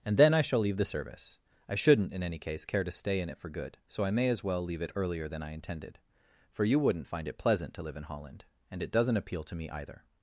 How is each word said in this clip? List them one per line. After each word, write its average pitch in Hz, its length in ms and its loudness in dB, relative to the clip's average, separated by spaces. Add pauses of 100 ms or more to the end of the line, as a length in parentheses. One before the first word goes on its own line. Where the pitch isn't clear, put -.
And 104 140 2
then 151 160 10
I 160 80 4
shall 127 180 2
leave 101 180 0
the 101 80 2
service. - 520 -6 (320)
I 110 60 -2
shouldn't 104 380 6
in 90 100 -2
any 85 160 -4
case 78 260 -6
care 98 180 0
to 87 80 -2
stay 98 300 -2
in 85 80 -4
it 73 80 -10
for - 120 -12
good, 76 280 -8 (100)
so - 160 -4
I 98 80 0
may 120 180 2
as 117 140 0
well 92 180 0
leave 87 200 -4
it 82 140 -4
earlier 87 320 -2
than 78 160 -4
I 76 80 -6
intended. 78 480 -8 (520)
For 107 140 0
you 123 140 4
wouldn't 101 280 2
find 82 200 -4
it 69 100 -6
pleasant 95 380 2
to 90 80 -8
live 78 160 -6
in 76 80 -8
Holland; 73 400 -12 (260)
and 90 120 -6
it 73 80 -4
doesn't 117 260 4
appeal 87 280 -2
to - 100 -8
me 80 140 -6
either." 73 360 -10 (180)